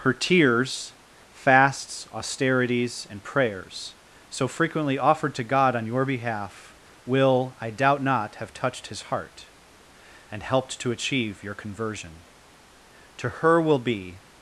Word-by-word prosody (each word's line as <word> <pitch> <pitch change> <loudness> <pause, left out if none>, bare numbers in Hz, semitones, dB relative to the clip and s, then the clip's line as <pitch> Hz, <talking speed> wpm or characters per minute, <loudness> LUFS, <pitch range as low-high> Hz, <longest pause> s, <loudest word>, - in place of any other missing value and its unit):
Her 130 - +3
tears, 130 -4 +3 0.4
fasts, 135 0 +4
austerities, 125 -2 -1
and 100 -2 -15
prayers - - -3 0.3
so 130 - -2
frequently 155 -1 -1
offered 155 -2 +2
to 130 - -5
God 130 +1 +3
on 115 -2 -4
your 130 +4 -1
behalf 115 -6 -6 0.3
will, 130 0 +2
I 115 -1 -7
doubt 135 +5 +2
not, 135 -2 0
have - - -12
touched - - -5
His - - -10
heart, - - -8 0.8
and 105 -2 -11
helped 130 +4 -2
to 125 - -2
achieve 115 -4 -3
your 100 0 -9
conversion. 100 -6 -9 1.0
To - - -4
her 165 +1 +6
will 155 -3 +3
be 100 -7 -5
130 Hz, 135 wpm, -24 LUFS, 115-135 Hz, 1.0 s, her